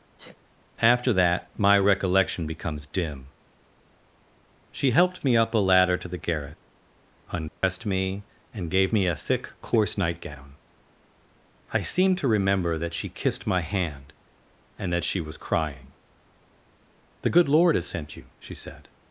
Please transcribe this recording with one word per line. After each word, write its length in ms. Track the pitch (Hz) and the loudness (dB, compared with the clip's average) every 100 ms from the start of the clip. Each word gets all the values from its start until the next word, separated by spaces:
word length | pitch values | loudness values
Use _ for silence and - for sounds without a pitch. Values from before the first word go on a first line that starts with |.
| _ _ - - _ _ _ - | _ _ -20 -20 _ _ _ 0
After 340 | 117 123 - | 2 4 2
that 360 | 92 87 90 - - | 2 2 0 -4 0
my 200 | 101 101 | 4 4
recollection 680 | 98 95 92 95 95 - 80 | 4 2 2 2 0 -2 -6
becomes 380 | 80 82 76 | -4 -6 -6
dim. 440 | - - 82 69 67 _ _ _ _ _ _ _ _ _ _ _ _ _ _ | -6 -4 -4 -6 -14 _ _ _ _ _ _ _ _ _ _ _ _ _ _
She 200 | - 139 | -2 0
helped 320 | 120 180 - | 2 2 0
me 140 | 139 117 | 2 2
up 160 | 117 | 4
a 60 | 113 | 2
ladder 380 | 95 92 90 90 | 4 6 4 2
to 100 | 87 | -2
the 100 | 87 | -6
garret, 400 | - 78 71 71 _ _ _ _ _ _ - | -2 -4 -4 -12 _ _ _ _ _ _ -8
undressed 540 | 85 82 _ 95 - | -4 -4 _ -4 -2
me, 400 | 104 95 95 98 - _ _ | -2 -2 -2 -4 -10 _ _
and 180 | 113 85 | -8 -2
gave 240 | 95 95 | 2 2
me 140 | 107 92 | 2 0
a 100 | 80 | -2
thick 360 | - 123 - - | -2 -4 -4 -16
coarse 380 | - 117 104 - | 0 0 0 0
nightgown. 560 | 85 82 76 71 69 69 _ _ _ _ _ _ _ _ _ _ _ | -2 -2 -10 -12 -16 -20 _ _ _ _ _ _ _ _ _ _ _
I 80 | 110 | -4
seem 340 | 90 - 190 180 | -2 0 2 2
to 120 | 135 | 2
remember 500 | 107 98 98 85 80 | 2 2 2 0 -2
that 160 | 82 | -4
she 140 | - 92 | -6 -8
kissed 360 | - 135 - - | -2 -4 -2 0
my 140 | 92 | 0
hand, 520 | 78 98 85 71 69 _ _ _ _ _ _ - | 0 -2 -2 -6 -18 _ _ _ _ _ _ -8
and 140 | 98 | -2
that 120 | 87 | -2
she 160 | - 95 | -2 -4
was 160 | 78 78 | -6 -10
crying. 560 | - 85 78 65 65 _ _ _ _ _ _ _ _ _ _ _ _ _ | -2 0 0 -6 -18 _ _ _ _ _ _ _ _ _ _ _ _ _
"The 100 | 117 | 2
good 200 | 160 143 | 2 4
Lord 240 | 151 175 | 4 4
has 120 | 104 - | 2 -2
sent 300 | 90 73 - | -6 -6 -12
you," 140 | 67 _ | -16 _
she 160 | - | -12
said. 340 | 85 76 76 - _ _ | -10 -10 -14 -20 _ _